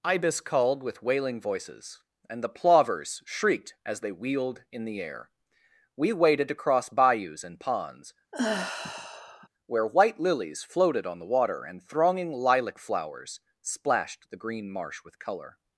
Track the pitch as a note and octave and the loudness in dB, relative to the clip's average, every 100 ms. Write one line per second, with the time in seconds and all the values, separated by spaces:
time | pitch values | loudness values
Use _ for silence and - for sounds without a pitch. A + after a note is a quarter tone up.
0 | E3+ F#3 E3 D3+ - C#3+ B2 C#3 B2+ - | 2 2 2 -2 0 2 4 2 -4 -4
1 | A2+ C3+ C3+ A#2 G#2 F#2 - A1+ - - | 0 0 0 -4 -4 -4 -6 -16 -18 -20
2 | _ _ - A#2 G3 - F3 E3 C3 E2+ | _ _ -14 -6 -6 2 8 8 8 -2
3 | D2 - - - G#3+ C3 - _ - G#2 | -6 -12 -12 -2 0 0 -4 _ -8 -6
4 | G#2 F2 B2 C#3 B2+ B2 _ B2 A2+ G2+ | -6 -6 -4 -2 -2 -6 _ -10 -8 -8
5 | E2 C#2 - _ _ _ _ _ _ - | -8 -12 -16 _ _ _ _ _ _ -2
6 | E3+ G3 E3 C#3+ C#3 - D#3 B2+ - A2+ | 0 4 4 4 0 -2 2 2 2 4
7 | C3 A#2 F2+ D#2 F2+ E2+ - A2+ D2+ B1+ | 4 4 -2 -10 -14 -10 -4 -4 -4 -12
8 | - _ _ - A3+ G3+ F3+ - - - | -20 _ _ -4 -2 -2 -6 -10 -12 -14
9 | - - - - - _ - A2+ A2 D3 | -16 -18 -20 -20 -20 _ -4 -2 2 6
10 | A3 A3 F3 D3 E2+ D2+ - E3+ F3+ B2 | 4 4 -2 0 -4 -10 -6 2 2 2
11 | F2+ F2 E2+ B2+ A#2 D2+ C2 F2+ _ D3 | -4 -10 0 2 2 -2 -10 -16 _ 2
12 | E3+ F#3 E3+ C3 B2+ B2+ A2+ - - G2 | 2 2 -4 0 4 4 2 -10 -4 -4
13 | D#2 C2 C#2 - _ _ - - C#3+ A#2 | -4 -12 -16 -20 _ _ -12 -6 0 0
14 | D#2+ - _ G2 A2 A2+ G2+ F#2+ D#2 - | 0 -10 _ -12 -8 -8 -8 -8 -8 -12
15 | E2+ _ - F#2 C2+ _ _ | -18 _ -8 -8 -10 _ _